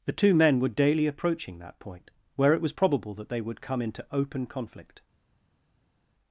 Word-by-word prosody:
The - - -2
two 205 -1 +4
men 160 -5 +6
were 130 +1 +1
daily 150 +2 +2
approaching 150 - -3
that 85 0 -16
point 90 -3 -16 0.3
where 140 +2 +5
it - - -5
was 155 -2 -2
probable 145 - 0
that 105 +1 -12
they 120 -1 -4
would 115 +1 -8
come 130 -2 -4
into 110 -2 -7
open 140 -1 -3
conflict. 125 -2 -12
135 Hz, 180 wpm, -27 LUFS, 115-155 Hz, 0.3 s, men